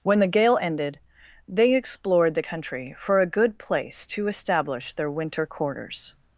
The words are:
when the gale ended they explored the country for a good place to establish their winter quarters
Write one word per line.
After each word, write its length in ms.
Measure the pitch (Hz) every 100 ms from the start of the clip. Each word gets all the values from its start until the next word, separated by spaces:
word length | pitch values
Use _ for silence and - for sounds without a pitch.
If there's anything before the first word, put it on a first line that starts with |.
when 140 | 190 208
the 160 | 190
gale 240 | 208 226 240
ended 400 | 175 151 143 143 _ _ - - -
they 280 | 190 240
explored 580 | 262 - - 196 180 165
the 80 | 156
country 560 | - 165 - 127 127 -
for 220 | - 196
a 80 | 180
good 320 | 208 226 214
place 480 | - 156 123 - -
to 140 | - 208
establish 640 | 202 - 170 147 123 -
their 180 | - 151
winter 340 | 147 160 -
quarters 680 | 156 - 147 117 110 - - _ _